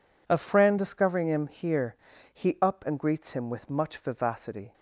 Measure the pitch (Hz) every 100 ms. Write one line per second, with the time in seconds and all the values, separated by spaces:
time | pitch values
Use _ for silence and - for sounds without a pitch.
0 | _ _ _ 175 - 202 202 202 196 -
1 | 190 180 165 156 147 - 170 151 120 -
2 | _ - - - 185 - 190 - - 147
3 | 151 156 - 135 120 117 - 143 156 -
4 | - 120 120 113 - 101 101 _